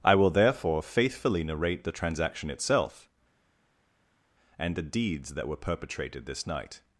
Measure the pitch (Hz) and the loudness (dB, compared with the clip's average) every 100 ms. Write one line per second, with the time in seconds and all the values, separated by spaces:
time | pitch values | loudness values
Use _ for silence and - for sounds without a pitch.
0 | - 98 95 87 113 135 85 78 - - | 6 8 6 6 4 4 -2 -2 0 0
1 | 131 - 139 90 78 78 85 90 - - | 0 0 -2 0 -2 -2 -2 -2 -6 -4
2 | 85 78 80 - 76 67 - 135 76 - | -4 -2 -4 -4 -10 -6 0 0 0 -10
3 | _ _ _ _ _ _ _ _ _ _ | _ _ _ _ _ _ _ _ _ _
4 | _ _ _ _ _ - 85 85 78 117 | _ _ _ _ _ -4 -2 -2 -2 -2
5 | 113 78 67 71 64 76 - 82 69 - | 0 -2 -6 -6 -4 -4 -4 -4 -6 -8
6 | 71 69 67 67 - 76 50 - _ | -8 -8 -10 -8 -6 -6 -8 -18 _